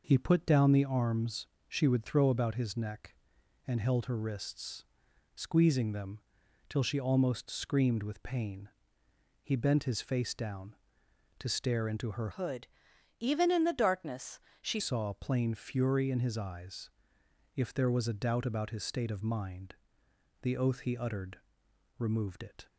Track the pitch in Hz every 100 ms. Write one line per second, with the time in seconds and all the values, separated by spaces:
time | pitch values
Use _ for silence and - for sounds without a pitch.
0 | - 131 - 175 - 143 139 139 139 131
1 | 120 113 117 - - _ _ - 143 120
2 | - 147 135 123 117 110 113 117 110 107
3 | - _ _ _ _ _ - 120 113 123
4 | 113 117 110 104 - - - - _ _
5 | _ _ _ - - 160 165 131 110 104
6 | 98 104 _ _ _ _ _ 143 127 139
7 | 127 131 131 120 - - - 143 127 113
8 | 104 - - 131 107 98 98 _ _ _
9 | _ _ _ _ - 131 139 147 135 110
10 | - 127 120 - 110 98 98 - _ _
11 | _ _ _ _ 123 - 135 117 110 107
12 | 117 107 107 - 175 123 - _ _ _
13 | _ _ 233 294 349 349 330 269 208 185
14 | 156 127 - - _ _ - - - 120
15 | 107 98 - 127 117 113 - 131 131 135
16 | 135 127 123 110 98 87 90 - - _
17 | _ _ _ _ _ - 123 - 127 123
18 | 113 104 120 120 120 107 107 110 - -
19 | 117 104 110 113 95 90 95 - _ _
20 | _ _ _ _ 127 123 131 127 123 120
21 | 120 104 92 - _ _ _ _ _ -
22 | 113 110 101 87 - - -